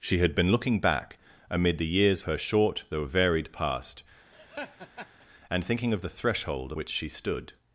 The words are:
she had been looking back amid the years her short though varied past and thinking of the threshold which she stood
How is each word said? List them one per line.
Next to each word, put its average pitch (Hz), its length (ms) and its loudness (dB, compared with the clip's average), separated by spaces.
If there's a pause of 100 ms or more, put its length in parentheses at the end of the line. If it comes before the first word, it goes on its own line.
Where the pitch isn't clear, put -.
she 92 140 2
had 85 160 4
been 90 180 4
looking 117 280 2
back - 400 0 (280)
amid 87 300 2
the 82 80 -2
years 95 380 4
her 78 140 -2
short - 520 0
though 76 160 -4
varied 82 460 2
past 67 520 -4 (1400)
and 92 160 -2
thinking 117 300 0
of 95 80 -2
the 87 80 -6
threshold 76 640 -4
which 78 160 -6
she - 180 -6
stood - 460 -6 (200)